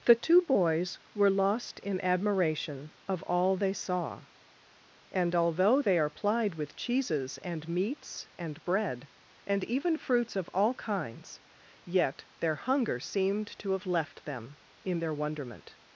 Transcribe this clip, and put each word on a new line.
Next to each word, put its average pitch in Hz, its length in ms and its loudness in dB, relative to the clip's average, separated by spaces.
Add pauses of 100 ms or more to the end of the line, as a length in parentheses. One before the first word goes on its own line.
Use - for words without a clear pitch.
The 233 100 8
two 339 260 6
boys 180 560 2 (160)
were 202 160 4
lost 196 520 0
in 202 200 -2
admiration 175 920 0 (160)
of 185 160 -2
all 180 320 2
they 190 180 0
saw; 165 500 -4 (880)
and 175 240 2
although 180 460 4
they 185 180 4
are 151 100 2
plied 214 460 0
with 156 200 -4
cheeses 165 640 -2
and 165 280 -6
meats 185 600 -4 (100)
and 156 280 -8
bread, 165 420 0 (380)
and 202 200 0
even 294 320 0
fruits 240 380 0
of 190 200 -2
all 208 180 2
kinds, 165 680 -6 (460)
yet 170 400 0 (140)
their 160 160 0
hunger 214 440 0
seemed 196 480 0 (120)
to 196 120 -4
have 190 140 -2
left 175 400 -2
them 135 320 -8 (260)
in 175 160 -2
their 160 140 -2
wonderment. 147 640 -6 (180)